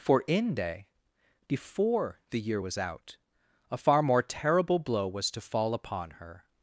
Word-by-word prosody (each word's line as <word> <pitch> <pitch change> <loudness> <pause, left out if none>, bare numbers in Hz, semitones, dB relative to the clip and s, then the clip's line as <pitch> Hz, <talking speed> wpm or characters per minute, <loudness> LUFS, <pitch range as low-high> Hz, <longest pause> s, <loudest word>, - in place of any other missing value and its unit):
For 135 -3 +5
inde, 150 - -1 0.6
before 200 - -1
the 120 - -1
year 110 -1 -2
was 95 -3 -5
out, - - -7 0.5
a - - -4
far 150 0 +6
more 125 -4 +4
terrible 175 +7 +2
blow 115 - -1
was 100 +1 -1
to 115 - -9
fall 110 +1 -1
upon 95 -7 -6
her. 85 +3 -18
120 Hz, 155 wpm, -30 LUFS, 100-150 Hz, 0.6 s, far